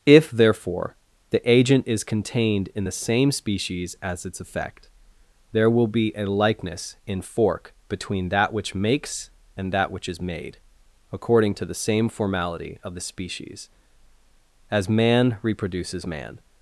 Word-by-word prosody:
If 155 +1 +10
therefore 110 -2 +2 0.3
the - - 0
agent 130 +2 +7
is 110 -3 0
contained 105 -2 -1
in 105 -2 -3
the 95 - -4
same 120 +8 +2
species 95 -8 -3
as 90 -1 -6
its 90 - -9
effect, - - -9 0.6
there 110 0 +5
will 120 0 +4
be 110 0 0
a 105 -1 -4
likeness 105 +2 -1
in 95 -2 -5
fork - - -1
between 95 -3 -4
that 100 +3 +3
which 105 -1 -4
makes 110 +10 -1 0.3
and 95 -1 -5
that 95 -1 +1
which 95 - -8
is 90 -1 -8
made, 85 -3 -8 0.5
according 110 -3 +3
to - - -6
the - - -9
same 110 +1 +1
formality 95 -6 -4
of - - -10
the 90 - -11
species; 90 0 -9 1.0
as 105 -3 0
man 115 +1 +4
reproduces 95 -5 -4
man. 75 -8 -9
105 Hz, 150 wpm, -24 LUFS, 95-115 Hz, 1.0 s, If